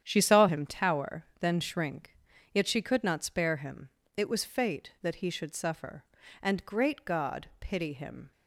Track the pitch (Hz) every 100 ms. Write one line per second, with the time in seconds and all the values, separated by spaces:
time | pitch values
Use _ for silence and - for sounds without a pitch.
0 | - 208 - 214 208 151 143 - 185 151
1 | 139 160 - _ 175 175 - - 151 -
2 | - _ _ - _ 202 196 226 - 254
3 | 196 156 - - 165 156 139 131 139 _
4 | _ - 208 214 - - 240 143 - _
5 | 175 165 180 - 151 - 170 160 - -
6 | _ _ - - 196 190 - 208 277 294
7 | - 165 139 - - - - 185 160 135
8 | 143 123 135 _